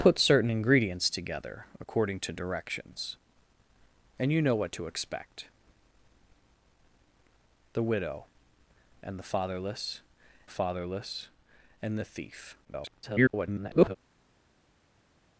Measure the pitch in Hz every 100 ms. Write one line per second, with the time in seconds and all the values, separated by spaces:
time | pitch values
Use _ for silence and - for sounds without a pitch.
0 | 196 - - 139 117 113 110 135 104 90
1 | - - 87 76 - - - - - 117
2 | 104 98 - 85 87 85 - - - -
3 | - - _ _ _ _ _ _ - _
4 | _ - 131 160 147 113 90 - 80 -
5 | - - - - - _ _ _ _ _
6 | - _ - - _ _ _ _ _ _
7 | _ _ _ _ _ _ _ - 113 107
8 | 82 69 - _ _ _ _ _ _ -
9 | - 95 - 98 92 92 95 104 - -
10 | _ _ - - - - 92 90 87 95
11 | - - - _ _ - - _ 110 107
12 | 101 - 65 - - - - - - _
13 | - 113 127 104 90 101 101 156 - 95
14 | _ _ _ _ _ _ _ _ _ _
15 | _ _ _